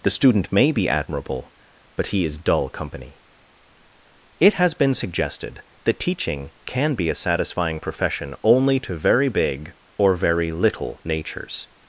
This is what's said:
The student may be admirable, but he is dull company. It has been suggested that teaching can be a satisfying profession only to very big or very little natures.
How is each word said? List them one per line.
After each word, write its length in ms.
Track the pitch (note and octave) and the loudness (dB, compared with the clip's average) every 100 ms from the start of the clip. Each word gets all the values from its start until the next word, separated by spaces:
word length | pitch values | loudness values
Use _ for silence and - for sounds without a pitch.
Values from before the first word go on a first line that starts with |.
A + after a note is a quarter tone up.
The 60 | G3 | 0
student 420 | - C3+ G#2 - | 4 4 4 2
may 200 | G2 C#3+ | 2 2
be 160 | C#3 D#2 | 2 0
admirable, 640 | D2 D2 D2 D2 C2 - _ _ _ _ | -2 -2 -6 -4 -6 -8 _ _ _ _
but 120 | - F2+ | -6 -2
he 180 | G2 | 0
is 140 | D#2+ D2+ | -2 -2
dull 300 | - D#2+ C#2 | 0 0 0
company. 480 | - D2+ C#2 B1+ - _ _ _ _ _ _ _ _ _ _ _ _ | -6 -8 -10 -14 -18 _ _ _ _ _ _ _ _ _ _ _ _
It 160 | F#3+ | 2
has 180 | - F3+ | 4 0
been 200 | - C#3 | 2 0
suggested 680 | C3 G2 E2+ D2 - B1+ A#1+ - _ | 2 -2 -2 -2 -4 -8 -10 -20 _
that 140 | A2 A2 | -2 0
teaching 520 | - F3+ - C#2+ C#2 _ | -4 -2 -4 -4 -8 _
can 280 | - B2 D3+ | -6 -2 -2
be 160 | A#2+ E2 | 0 0
a 60 | |
satisfying 640 | D2+ F#2 E2+ - - E2 D#2+ | 0 0 0 -2 -2 -4 -4
profession 560 | - - F2+ - C#2+ - | -6 -2 -4 -2 -8 -2
only 360 | G#2+ B2+ C3+ C3+ | 4 4 4 0
to 140 | - | -2
very 340 | E2+ F#2 A#2+ C#3 | 0 2 4 2
big 440 | F#2 D#2+ C#2 D#2 - _ - | 0 0 -2 -10 -16 _ 2
or 180 | G2 | 2
very 360 | F2+ F2+ E2+ E2 | 4 2 2 0
little 500 | E2 G#2+ - C2 - | 2 0 0 -8 -6
natures. 680 | E2 D#2+ - - - - - _ | -4 -4 -4 -10 -10 -10 -12 _